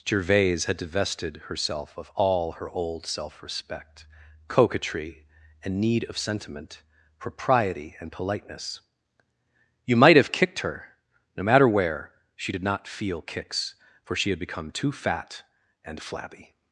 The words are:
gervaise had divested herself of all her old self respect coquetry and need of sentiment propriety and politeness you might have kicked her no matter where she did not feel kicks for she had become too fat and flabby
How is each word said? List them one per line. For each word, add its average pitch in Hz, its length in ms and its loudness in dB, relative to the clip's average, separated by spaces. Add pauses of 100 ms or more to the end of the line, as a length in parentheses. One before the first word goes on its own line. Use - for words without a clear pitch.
gervaise 95 580 2
had 92 120 -2
divested 85 600 -4 (100)
herself 76 500 -6
of 82 180 -14
all 92 380 2
her 90 160 -10
old 82 360 -6
self - 380 -10
respect - 600 -12 (420)
coquetry - 800 0 (380)
and 95 160 -2
need 113 300 2
of - 80 -10
sentiment 87 640 -8 (380)
propriety 95 800 0
and 82 120 -12
politeness - 720 -6 (1040)
you 123 100 2
might 143 220 10
have 123 140 6
kicked - 280 0
her - 260 -6 (520)
no 92 60 -4
matter 127 240 8
where 90 440 2 (240)
she - 160 -8
did 95 140 -6
not 98 240 -2
feel 90 340 -6
kicks - 540 -10 (340)
for 90 80 -4
she - 140 0
had 87 100 0
become 82 320 -8
too - 180 -2
fat - 520 -6 (420)
and 78 180 -12
flabby - 520 -12 (180)